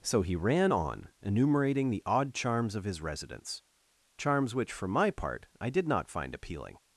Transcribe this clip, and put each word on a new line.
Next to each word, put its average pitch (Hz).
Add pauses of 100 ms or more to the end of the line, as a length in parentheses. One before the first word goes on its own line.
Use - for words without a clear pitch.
So 107
he 87
ran 147
on, 78 (140)
enumerating 135
the 101
odd 127
charms 117
of 98
his 90
residence, - (540)
charms 139
which 123
for -
my 151
part - (120)
I -
did 175
not 107
find 65
appealing. 53 (200)